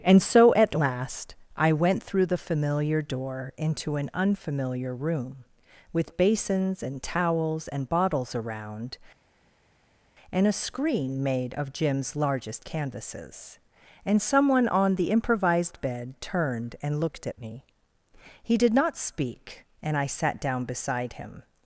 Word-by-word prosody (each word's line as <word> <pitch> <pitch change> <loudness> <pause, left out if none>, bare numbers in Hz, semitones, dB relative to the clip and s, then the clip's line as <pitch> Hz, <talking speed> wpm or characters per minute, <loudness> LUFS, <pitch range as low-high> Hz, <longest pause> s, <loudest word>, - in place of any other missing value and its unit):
And 190 +2 +9
so 235 +4 +8
at 215 -7 +5
last 135 -3 -2 0.2
I 155 +1 +4
went 175 +5 +2
through 190 -1 +1
the 180 - 0
familiar 150 -1 0
door 130 -2 -7
into 155 -1 -2
an 145 -1 -3
unfamiliar 140 -10 -2
room, 135 -2 -4 0.5
with 165 0 -2
basins 190 -1 +2
and 130 0 -7
towels 160 -2 -1
and 140 -2 -5
bottles 165 -8 0
around, 110 0 -7 1.4
and 185 +2 +4
a 210 - +4
screen 155 - -2
made 130 -2 -1
of 140 -2 -5
Jim's 135 -4 -1
largest 135 -7 -2
canvases. 150 -4 -9 0.5
And 210 +1 +3
someone 265 +1 +4
on 190 -1 +3
the 180 -2 0
improvised 190 -7 +2
bed 125 -1 -6
turned 125 -10 -3
and 150 +1 -2
looked 165 -2 -4
at - - -8
me. 115 +2 -13 0.8
He 230 0 +2
did 240 -1 +4
not 280 +4 +3
speak, 130 -7 -6 0.2
and 155 -1 -2
I 140 -1 +1
sat 150 +3 -2
down 130 -3 -2
beside 125 0 -4
him. - - -14
150 Hz, 140 wpm, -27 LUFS, 130-185 Hz, 1.4 s, And